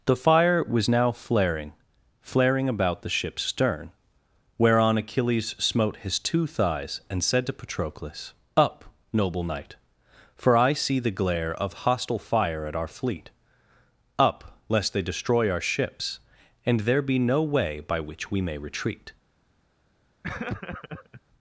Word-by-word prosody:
The 130 - +5
fire 165 +6 +5
was 115 -2 0
now 120 0 +4
flaring 90 -11 -1 0.5
flaring 130 +1 +2
about 95 -7 0
the - - -7
ship's - - -1
stern, - - -1 0.7
whereon 115 -1 +5
Achilles 115 0 -1
smote 110 -3 +1
his 95 -4 -2
two 165 -1 +1
thighs 105 - -2
and 95 -2 -3
said 125 +7 +2
to 135 - -2
Patroclus, - - -8 0.2
"Up, - - +3 0.3
noble 95 -5 0
knight, 80 -4 -7 0.6
for 125 -2 +4
I 125 +4 +5
see 135 -2 0
the 115 -6 -2
glare 85 -4 -1
of 100 0 -6
hostile 125 0 +1
fire 80 -2 -1
at 75 - -8
our 80 -1 -3
fleet; 115 - -6 0.9
up, - - +1
lest - - +1
they - - 0
destroy 120 -3 +1
our 90 -2 -1
ships, - - -2 0.5
and 120 -2 +2
there 125 +6 +3
be 135 -2 0
no 130 +4 +3
way 140 - 0
by 80 +2 -3
which 75 0 -9
we 100 -1 -1
may 80 -5 -4
retreat. 75 0 -6
115 Hz, 140 wpm, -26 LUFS, 90-125 Hz, 0.9 s, The